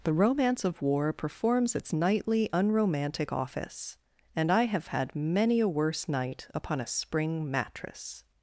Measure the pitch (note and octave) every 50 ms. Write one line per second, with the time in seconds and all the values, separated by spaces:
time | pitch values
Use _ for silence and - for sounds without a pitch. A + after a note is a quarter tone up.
0 | - E3 D#3 D#3+ G3 A#3 C4+ C#4+ C4 B3 B3+ - - F#3 E3 - C#3+ C#3 C#3 C#3+
1 | D3 D#3 D#3+ - - D3+ - - - A3+ A#3+ B3 B3 A#3+ - - - - - D#3
2 | E3 F#3 G#3 - - - A3+ A3 A3 - - F3 G3 G#3+ G#3+ A3 G#3+ F#3+ D#3 C#3+
3 | C#3+ D3+ D#3 - D3+ - C#3+ C3+ C3 C3 - C#3+ - - - - - - - _
4 | _ _ _ _ _ _ _ E3 D#3+ D#3+ F3+ A3 A#3+ A3+ G#3 E3 - - - C3+
5 | C3 C3 - D3 D3+ D#3 F3 G3 A3 A#3 A#3+ A#3 A3 G3+ D#3 D3 D3+ D#3 D#3 -
6 | - - D3 C3 B2+ B2+ C3+ - - - - C#3+ - - D#3+ C3+ A#2+ - - -
7 | - _ - D#3 D#3 D#3+ E3 D#3+ D#3 C#3+ C3+ C3+ - - _ - - - - -
8 | - - - - _ _ _ _